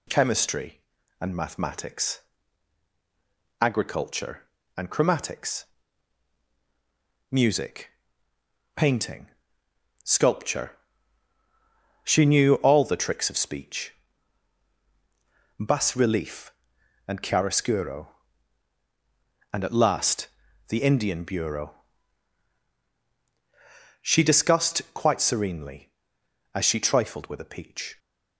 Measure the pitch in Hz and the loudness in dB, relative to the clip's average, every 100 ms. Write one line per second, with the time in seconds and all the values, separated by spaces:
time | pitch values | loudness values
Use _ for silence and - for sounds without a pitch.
0 | - - 127 110 - 73 67 - _ _ | -2 0 2 2 -2 -4 -8 -16 _ _
1 | _ _ 92 87 78 - 71 - - - | _ _ -6 -4 -6 -4 -6 -6 -12 -6
2 | - - _ _ _ _ _ _ _ _ | -8 -8 _ _ _ _ _ _ _ _
3 | _ _ _ _ _ _ 117 110 98 82 | _ _ _ _ _ _ 0 0 -2 -4
4 | - - - - _ _ _ - 92 - | -4 -6 -8 -12 _ _ _ -10 -6 0
5 | 170 160 - - - - - _ _ _ | 2 2 -4 -10 -10 -10 -12 _ _ _
6 | _ _ _ _ _ _ _ _ _ _ | _ _ _ _ _ _ _ _ _ _
7 | _ _ _ 131 120 92 67 - - _ | _ _ _ 2 2 2 -6 -12 -20 _
8 | _ _ _ _ _ _ _ - 147 123 | _ _ _ _ _ _ _ 0 2 2
9 | - - - _ _ _ _ _ _ _ | -4 -10 -18 _ _ _ _ _ _ _
10 | - - 131 - - - 62 _ _ _ | -2 4 4 2 -6 -6 -8 _ _ _
11 | _ _ _ _ _ _ _ _ _ _ | _ _ _ _ _ _ _ _ _ _
12 | - - 147 147 139 135 135 147 127 87 | 0 4 6 6 6 6 6 6 4 -2
13 | - - - - - 71 - - - _ | -2 -4 -4 -4 -6 -8 -10 -12 -12 _
14 | _ _ _ _ _ _ _ _ _ _ | _ _ _ _ _ _ _ _ _ _
15 | _ _ _ _ _ - 107 143 - 123 | _ _ _ _ _ -10 -2 0 0 2
16 | 117 110 80 - - _ _ _ _ _ | 2 2 -2 -14 -20 _ _ _ _ _
17 | - 98 - 95 98 - - 107 78 69 | -10 -8 0 0 2 -2 -2 -2 -4 -10
18 | - _ _ _ _ _ _ _ _ _ | -14 _ _ _ _ _ _ _ _ _
19 | _ _ _ _ _ 104 95 117 110 87 | _ _ _ _ _ -6 -2 4 4 4
20 | - - - _ _ _ _ 113 139 139 | -2 -4 -8 _ _ _ _ 0 2 2
21 | 104 85 85 92 80 76 76 - _ _ | 0 -4 -6 -4 -4 -4 -8 -14 _ _
22 | _ _ _ _ _ _ _ _ _ _ | _ _ _ _ _ _ _ _ _ _
23 | _ _ _ _ _ _ - - - _ | _ _ _ _ _ _ -20 -20 -20 _
24 | - - 156 151 - 165 - - - - | 0 2 4 4 4 2 2 -4 -8 0
25 | 156 135 - 117 101 82 71 71 _ _ | 0 2 0 0 -2 -4 -10 -14 _ _
26 | _ _ _ _ _ 196 190 110 - 131 | _ _ _ _ _ -2 0 0 2 2
27 | 110 - - 76 - - - - - - | 0 -8 -10 -12 -10 -14 -12 -12 -14 -16
28 | _ _ _ | _ _ _